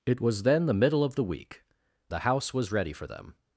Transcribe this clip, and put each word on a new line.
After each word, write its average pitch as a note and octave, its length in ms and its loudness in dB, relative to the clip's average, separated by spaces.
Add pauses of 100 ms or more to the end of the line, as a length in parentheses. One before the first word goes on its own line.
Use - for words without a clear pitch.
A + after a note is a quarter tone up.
It B2 140 0
was A2+ 240 0
then D3+ 220 4
the C#3 80 2
middle C#3+ 300 4
of C3+ 100 -2
the C#3+ 100 0
week. E2+ 400 -8 (440)
The F2 120 -6
house C3+ 340 0
was A#2+ 180 -2
ready F#2 220 -2
for - 140 -12
them. - 280 -14 (220)